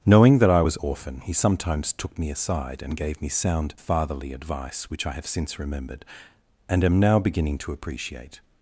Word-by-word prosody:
Knowing 115 +7 +10
that 115 -5 +7
I 90 -2 +6
was 80 -2 +1
orphan 65 0 -7
he 85 - -7
sometimes 85 -6 +1
took - - -10
me 80 -3 -3
aside 65 -2 -4
and 75 +3 -6
gave 75 0 -5
me 75 - -6
sound 80 0 -1
fatherly 75 -5 -3
advice 65 -1 -8
which - - -4
I - - -4
have - - -10
since - - -4
remembered, 70 -2 -9 0.6
and 90 0 +2
am 90 +1 +4
now 105 +1 +6
beginning 75 -7 -1
to - - -8
appreciate. 65 +4 -10
80 Hz, 190 wpm, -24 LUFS, 70-90 Hz, 0.6 s, Knowing